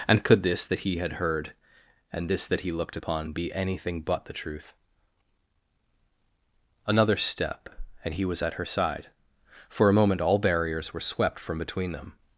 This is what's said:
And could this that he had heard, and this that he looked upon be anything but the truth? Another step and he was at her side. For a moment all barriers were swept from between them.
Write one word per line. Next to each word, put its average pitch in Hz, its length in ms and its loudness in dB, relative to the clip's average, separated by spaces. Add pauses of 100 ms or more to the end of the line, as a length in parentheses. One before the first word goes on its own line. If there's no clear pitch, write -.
And 107 160 4
could 101 200 6
this 90 220 0
that 92 140 -4
he 92 180 -2
had 85 160 -4
heard, 80 400 -4 (580)
and 87 180 -4
this 95 180 2
that 90 140 0
he 90 100 -4
looked 82 260 -4
upon 80 380 -4
be 85 200 -4
anything 90 480 -4
but 87 240 -2
the - 80 -14
truth? - 420 -10 (2000)
Another 107 300 4
step - 520 -2 (360)
and 82 100 -4
he 95 100 -2
was 90 180 0
at 80 120 -2
her 87 100 -6
side. 82 440 -2 (600)
For 107 200 6
a 98 40 8
moment 101 280 6
all 90 180 4
barriers 82 540 0
were 80 80 -6
swept - 380 0
from 80 200 -6
between 87 340 -4
them. 73 220 -10 (240)